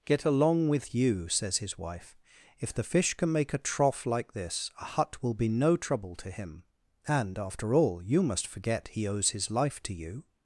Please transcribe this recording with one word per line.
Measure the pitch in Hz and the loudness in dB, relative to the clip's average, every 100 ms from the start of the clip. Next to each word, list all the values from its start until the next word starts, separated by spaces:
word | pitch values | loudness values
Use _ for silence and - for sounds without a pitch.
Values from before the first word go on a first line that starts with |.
"Get | - 147 | 2 2
along | 160 139 156 165 156 | 4 4 6 6 4
with | 147 - | 2 0
you," | 117 127 98 85 | 2 2 2 0
says | - 104 - | -2 0 -4
his | 98 - | -4 -8
wife. | 85 87 - - _ - - _ | -8 -8 -14 -20 _ -20 -20 _
"If | - | -6
the | - | -4
fish | 110 175 - | 2 2 2
can | - 165 | 0 0
make | 160 143 | 0 0
a | 139 | -4
trough | - - 139 - | -4 2 2 2
like | 123 117 - | -2 -2 -4
this, | 107 85 - - - | -8 -6 -6 -6 -10
a | |
hut | - - 151 - | -4 0 0 -2
will | 123 | -4
be | 110 113 | 0 0
no | 113 151 170 | 4 4 2
trouble | - 127 95 | 0 -4 -4
to | 87 98 | -12 -12
him. | 104 90 80 _ _ _ _ - | -10 -12 -14 _ _ _ _ -2
And, | 147 101 95 | 0 0 -6
after | 98 - 110 | -8 -4 2
all, | 139 139 87 | 4 4 0
you | 92 151 | 0 2
must | 170 92 - | 2 0 -4
forget | - 113 98 - | -4 -2 -2 -4
he | 110 104 | -4 -2
owes | 104 95 | 0 0
his | 104 - | -2 -2
life | 110 143 - | 0 0 -2
to | - | -10
you." | 90 82 113 - _ | -8 -8 -10 -14 _